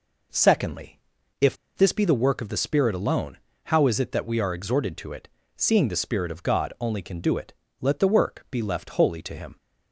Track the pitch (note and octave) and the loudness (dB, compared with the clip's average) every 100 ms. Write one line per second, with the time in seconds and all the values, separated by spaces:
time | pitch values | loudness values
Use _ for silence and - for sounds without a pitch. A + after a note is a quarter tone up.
0 | _ _ _ - G3+ D#3+ F2+ D#2 C#2+ _ | _ _ _ 2 2 2 -2 -6 -14 _
1 | _ _ _ _ C3+ - _ - F#3+ - | _ _ _ _ 0 0 _ 2 2 4
2 | F#3+ B2+ C3 C3+ G#2+ A2 - D3+ B2+ F#2 | 2 2 2 0 -4 -6 -2 0 2 0
3 | G#2+ D3+ D2 C2+ _ _ - D#3+ C#3 A2 | -2 -2 -4 -10 _ _ 0 4 4 2
4 | C3 A#2 G#2 A#2 G2 F2 F2+ C3 A2 E2 | 0 -2 -2 -2 0 -2 -2 0 -2 -6
5 | D#2 D2 - _ _ - - A3 A2+ F2 | -10 -10 -12 _ _ -6 0 2 2 -2
6 | - G#2 F2 D#2+ - G2+ D#2 - A#2 G#2+ | -2 -2 -2 -4 -2 -2 -2 -4 -4 -4
7 | - F2 D#3 F2+ - _ _ _ C3 D3 | -6 -4 -2 -2 -6 _ _ _ -4 0
8 | F#3+ G#3 - - _ B2 G#2 E2+ - - | 2 2 0 -6 _ -4 -2 -4 -4 0
9 | C#3 E2 - D2 D#2+ - _ _ _ | 2 0 -8 -10 -10 -14 _ _ _